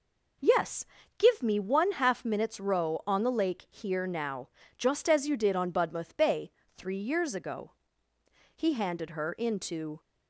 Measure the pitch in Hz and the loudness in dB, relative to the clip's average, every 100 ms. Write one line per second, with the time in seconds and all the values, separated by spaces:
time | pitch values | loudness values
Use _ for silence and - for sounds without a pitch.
0 | _ _ _ _ 285 508 - - - - | _ _ _ _ 4 4 2 -10 -14 -20
1 | - _ 453 453 226 208 196 285 381 359 | -20 _ 4 6 0 0 2 2 2 2
2 | 254 240 233 208 220 - 196 185 165 160 | 0 0 -2 0 -2 -4 0 0 0 -2
3 | - 196 240 240 190 180 - - 202 185 | 0 0 2 0 -2 -4 -12 -10 -4 -2
4 | 185 170 143 135 - _ - _ 247 285 | -2 -4 -4 -6 -12 _ -20 _ -2 0
5 | - 302 285 269 208 185 180 175 170 165 | 2 2 2 2 2 2 0 0 -2 -4
6 | 170 - 302 156 151 _ _ - 190 196 | -8 0 2 2 -6 _ _ -12 -8 -6
7 | 214 330 330 190 156 123 - _ _ _ | -2 -2 -2 -6 -6 -10 -12 _ _ _
8 | _ _ _ _ _ _ 320 254 190 170 | _ _ _ _ _ _ -2 0 -2 -2
9 | 160 156 156 - 233 202 - 165 156 156 | -6 -4 -4 -2 -2 -2 -4 -6 -6 -10
10 | _ _ | _ _